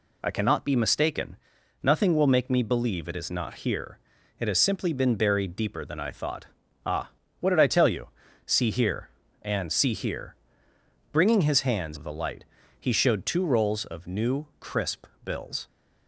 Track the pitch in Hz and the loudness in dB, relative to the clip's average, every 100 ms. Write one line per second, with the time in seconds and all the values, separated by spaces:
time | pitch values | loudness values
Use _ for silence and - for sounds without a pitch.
0 | _ _ - - 104 143 - 131 110 - | _ _ -4 0 2 2 2 2 2 2
1 | 156 - - - _ _ _ _ 113 147 | 0 0 -8 -12 _ _ _ _ 0 4
2 | 190 156 143 127 123 127 110 120 120 87 | 4 4 4 4 2 0 2 0 0 -2
3 | 82 85 82 90 82 - 123 92 - - | -4 -6 -4 -4 -4 -6 -4 -4 -6 -16
4 | _ _ _ _ 110 95 - 196 180 131 | _ _ _ _ -2 0 0 0 -2 0
5 | 131 104 107 101 95 90 110 82 73 78 | 0 2 2 2 0 -2 -4 -4 -8 -6
6 | 71 - 73 - - _ _ _ 90 90 | -6 -6 -6 -8 -14 _ _ _ -2 -2
7 | - _ _ _ 185 175 143 175 147 80 | -4 _ _ _ 0 4 4 4 2 2
8 | 60 _ - - - - 120 92 110 62 | -8 _ -20 -20 -2 0 2 2 0 0
9 | - _ _ _ 104 101 90 - 135 107 | -8 _ _ _ -4 -2 -2 -2 0 -2
10 | 113 67 53 _ _ _ _ _ _ _ | -4 -6 -10 _ _ _ _ _ _ _
11 | _ 151 196 226 151 143 127 104 78 76 | _ 2 4 4 4 2 0 0 -2 -8
12 | 78 78 78 - - _ _ _ 127 113 | -8 -4 -4 -4 -16 _ _ _ -2 0
13 | 131 104 - 175 180 117 107 107 - 85 | 2 0 -2 -2 2 2 2 -2 -6 -10
14 | 87 95 117 139 151 _ - 120 90 - | -6 -2 0 -2 -6 _ -4 -4 -4 -8
15 | - _ - 76 52 - - _ _ _ | -16 _ -8 -6 -6 -12 -12 _ _ _